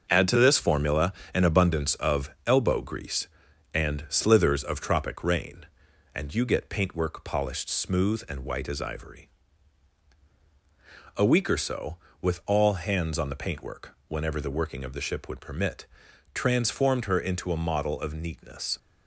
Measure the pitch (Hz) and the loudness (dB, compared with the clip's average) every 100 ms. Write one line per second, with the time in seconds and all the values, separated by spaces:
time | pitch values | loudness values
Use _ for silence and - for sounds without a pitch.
0 | - 90 92 120 127 147 - 73 76 76 | 2 2 4 6 6 6 2 2 2 2
1 | 87 - - 90 90 82 90 76 71 - | 2 -2 -4 2 4 6 4 2 -2 -2
2 | 76 73 71 - - 131 113 113 - - | 0 0 -2 -8 2 2 2 0 -4 -10
3 | - - - _ _ _ _ 80 78 73 | -6 -8 -8 _ _ _ _ -2 -2 -4
4 | 73 - 107 110 82 71 - 78 - 80 | -4 -2 6 6 6 2 -2 -8 0 0
5 | 64 - 85 85 - - - _ _ _ | 0 -6 -2 -2 -4 -16 -20 _ _ _
6 | _ - 73 87 120 90 - - 95 82 | _ -10 -4 -2 0 0 0 -4 -4 -2
7 | 80 - - 73 69 67 - - - 92 | -4 -4 -4 -2 -2 -6 -6 -8 0 2
8 | 98 110 - 69 65 65 69 71 57 52 | 2 0 -6 -8 -4 -4 -4 -6 -6 -8
9 | - - - _ _ _ _ _ _ _ | -14 -20 -20 _ _ _ _ _ _ _
10 | _ _ _ _ _ _ _ _ - - | _ _ _ _ _ _ _ _ -20 -20
11 | - - 107 175 185 80 - - 76 82 | -12 0 4 4 2 -2 -2 -6 -6 -10
12 | - _ 92 87 - 104 104 95 - 98 | -18 _ -2 -2 2 4 4 4 0 0
13 | 80 80 69 - - 82 - - - _ | 0 -2 -4 -4 -6 -6 -10 -12 -16 _
14 | _ 78 78 76 69 71 80 65 65 67 | _ -4 -2 -2 -4 -4 -4 -6 -8 -6
15 | - 71 - 64 - 73 95 - - - | -4 -6 -6 -12 -8 -4 -4 -4 -20 -20
16 | - - _ - 127 123 117 - 135 127 | -20 -20 _ -2 0 2 0 0 2 2
17 | 110 90 90 90 92 82 82 78 73 73 | 0 0 0 -4 -2 -2 0 0 -2 -4
18 | 73 78 82 73 58 - - - _ _ | -4 -6 -8 -10 -16 -12 -8 -8 _ _